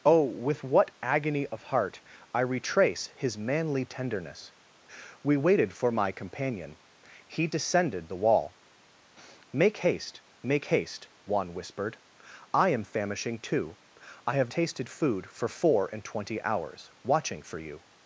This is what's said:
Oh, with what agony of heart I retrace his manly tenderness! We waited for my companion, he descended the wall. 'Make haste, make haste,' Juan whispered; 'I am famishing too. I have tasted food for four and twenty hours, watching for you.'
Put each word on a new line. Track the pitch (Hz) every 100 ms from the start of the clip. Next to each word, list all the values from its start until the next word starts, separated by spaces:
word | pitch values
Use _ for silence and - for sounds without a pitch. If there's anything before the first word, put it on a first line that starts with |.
Oh, | 143 165
with | 139 92 123 147
what | 131 156 208 -
agony | 120 151 151 147 135
of | 113 -
heart | 131 98 - - - -
I | 117
retrace | 127 127 - 196 160 87 -
his | - 131 104
manly | 110 151 160 131
tenderness! | 127 - 131 104 80 - - _ _ _ - - - -
We | 143 147
waited | 156 196 107
for | - 123
my | 113 98
companion, | - 95 - 135 104 73 76 - _ - - -
he | -
descended | 165 160 - 175 170 95 80
the |
wall. | 92 110 101 71 - _ _ _ _ _ - - - -
'Make | 135 196 214
haste, | 175 92 - - _ _
make | 120 147
haste,' | - 151 85 - - _
Juan | - 101 90
whispered; | 87 87 - 104 - _ - - - -
'I | 143 185
am | 123
famishing | 101 110 101 101 123 113
too. | - 147 78 - _ - - - -
I | 135
have | 120
tasted | - 165 - 123
food | - 151 98 87
for | - 117
four | - 170 110 92
and | 107
twenty | - 110 98 110
hours, | - 104 76 - - -
watching | 110 151 - 80
for | - 85
you.' | 78 73 - _